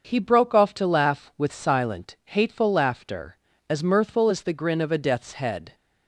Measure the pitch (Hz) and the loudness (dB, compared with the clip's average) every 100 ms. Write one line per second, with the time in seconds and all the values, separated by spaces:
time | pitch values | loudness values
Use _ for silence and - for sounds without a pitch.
0 | - 247 190 240 240 220 202 - 190 160 | -4 -4 2 2 6 4 4 0 0 2
1 | 147 143 - - 143 - 165 131 123 92 | 2 0 -10 -6 -6 -2 0 0 0 -6
2 | 87 - - 202 233 - 214 185 135 123 | -12 -20 -6 -2 -2 0 0 2 0 -2
3 | - 92 73 _ _ _ _ 151 175 196 | -10 -12 -12 _ _ _ _ -2 2 2
4 | 220 233 226 190 - 151 165 160 156 160 | 0 0 0 0 -6 -4 -2 -2 -2 -2
5 | 139 123 - - 127 92 80 _ _ _ | 0 -2 -4 -8 -6 -6 -12 _ _ _